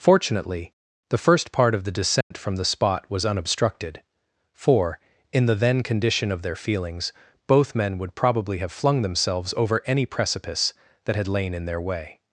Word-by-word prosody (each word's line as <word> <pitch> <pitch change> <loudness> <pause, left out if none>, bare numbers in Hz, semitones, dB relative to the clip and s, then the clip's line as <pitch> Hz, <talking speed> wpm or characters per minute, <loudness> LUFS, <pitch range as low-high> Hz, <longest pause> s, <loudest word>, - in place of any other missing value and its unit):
Fortunately, 95 - +3 0.4
the - - +2
first 170 -1 +4
part 120 -3 +4
of 100 - -3
the 100 - -5
descent - - 0
from 100 - -5
the 95 -1 -4
spot - - +1
was 100 +1 -2
unobstructed; 95 -5 -1 0.5
for, - - +2 0.3
in 125 -2 +4
the 115 -2 +3
then 125 +3 +3
condition 115 -2 +1
of 90 -2 -4
their - - -4
feelings, 90 -5 -3 0.4
both 135 -1 +5
men 100 -4 -1
would 95 -1 -8
probably 110 -6 0
have 95 -2 -5
flung 140 0 +1
themselves 90 -1 0
over 110 -1 +1
any 130 0 +2
precipice - - -1 0.3
that 110 - -2
had 105 -2 -1
lain 95 -2 -2
in 85 -1 -6
their 85 0 -4
way. 85 -4 -7
100 Hz, 175 wpm, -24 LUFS, 90-120 Hz, 0.5 s, both